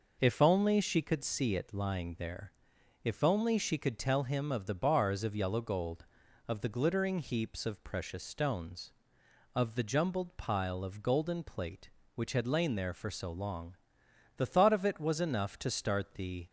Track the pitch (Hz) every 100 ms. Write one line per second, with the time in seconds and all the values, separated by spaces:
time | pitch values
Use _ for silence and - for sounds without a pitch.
0 | _ - 127 - 151 190 208 208 - 170
1 | - 156 - - 127 92 - 98 98 92
2 | 85 85 85 87 98 _ _ _ _ _
3 | 117 - 151 208 226 226 - 156 - 113
4 | 135 135 127 139 147 123 98 92 135 156
5 | 101 98 110 104 95 113 117 95 85 82
6 | - _ - - - 110 120 117 151 190
7 | 190 185 - 117 110 - - 101 - 92
8 | - 90 - - 147 101 82 90 - _
9 | _ _ _ _ _ 127 117 113 110 139
10 | 180 180 175 - - 101 92 92 95 104
11 | 123 143 160 170 - - 87 90 - -
12 | _ - 117 131 117 151 170 104 92 87
13 | 107 - 90 85 101 87 85 95 _ _
14 | _ _ _ - 131 180 214 208 202 -
15 | 156 156 170 113 101 - 131 - - 101
16 | 98 - 92 90 87